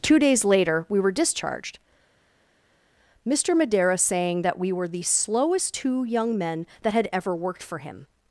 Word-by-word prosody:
Two 310 - +6
days 275 -6 +4
later 180 -5 +2
we 200 -1 +1
were 195 0 +2
discharged, 325 +8 -2 1.5
Mister 295 - +1
Madera 205 - +2
saying 175 -1 +1
that 180 0 -2
we 185 +1 -3
were 180 -1 -3
the 175 +1 -9
slowest 290 - +1
two 255 -1 -2
young 230 -1 -2
men 165 -2 -5 0.2
that 220 -1 -1
had 230 -3 0
ever 185 0 -3
worked 180 +1 -7
for 165 - -10
him. 145 -1 -17
195 Hz, 165 wpm, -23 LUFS, 175-250 Hz, 1.5 s, Two